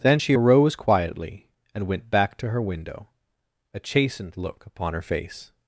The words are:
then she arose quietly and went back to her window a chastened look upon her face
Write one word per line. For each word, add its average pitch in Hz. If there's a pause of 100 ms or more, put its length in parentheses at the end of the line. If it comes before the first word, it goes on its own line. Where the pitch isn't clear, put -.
then 143
she 143
arose 131
quietly 101 (240)
and 95
went 95
back 101
to 117
her 120
window 87 (680)
a 104
chastened 120
look -
upon 85
her 82
face - (140)